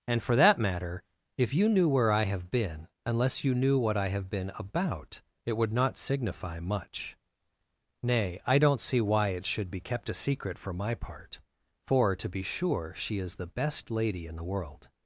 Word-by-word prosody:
And 120 Hz, -1 st, +1 dB
for 120 Hz, -, +1 dB
that 195 Hz, -, +8 dB
matter, 90 Hz, -3 st, -2 dB, 0.3 s
if 125 Hz, -1 st, +1 dB
you 195 Hz, +8 st, +4 dB
knew 190 Hz, -7 st, +4 dB
where 125 Hz, -6 st, +4 dB
I 105 Hz, +1 st, +3 dB
have 95 Hz, -2 st, -4 dB
been, 85 Hz, -10 st, -2 dB, 0.2 s
unless 120 Hz, +2 st, +1 dB
you 135 Hz, -3 st, +2 dB
knew 135 Hz, +2 st, +3 dB
what 110 Hz, -3 st, +1 dB
I 100 Hz, -1 st, 0 dB
have 95 Hz, -1 st, -4 dB
been 95 Hz, -1 st, -4 dB
about, 100 Hz, -, -4 dB, 0.2 s
it 115 Hz, -2 st, -2 dB
would 115 Hz, -1 st, +1 dB
not 130 Hz, +3 st, +1 dB
signify 95 Hz, -10 st, -1 dB
much. 90 Hz, +2 st, -5 dB, 0.9 s
Nay, 110 Hz, -7 st, +1 dB
I 130 Hz, +3 st, +5 dB
don't 145 Hz, -3 st, +5 dB
see 125 Hz, +1 st, +3 dB
why 105 Hz, -1 st, +2 dB
it 90 Hz, 0 st, -5 dB
should 100 Hz, -2 st, 0 dB
be 95 Hz, -, -5 dB
kept 120 Hz, +6 st, -5 dB
a -, -, -2 dB
secret 130 Hz, -10 st, -1 dB
for 95 Hz, -, -7 dB
my 100 Hz, +6 st, -2 dB
part; -, -, -11 dB, 0.5 s
for 125 Hz, -8 st, +4 dB
to 90 Hz, -, -3 dB
be 95 Hz, 0 st, -5 dB
sure 95 Hz, -, -2 dB
she 105 Hz, -, -2 dB
is 90 Hz, -2 st, -5 dB
the 90 Hz, -, -7 dB
best 150 Hz, -, -1 dB
lady 110 Hz, -7 st, -2 dB
in 80 Hz, -, -11 dB
the 85 Hz, -, -9 dB
world." 90 Hz, -4 st, -7 dB
105 Hz, 200 wpm, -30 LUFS, 95-125 Hz, 0.9 s, that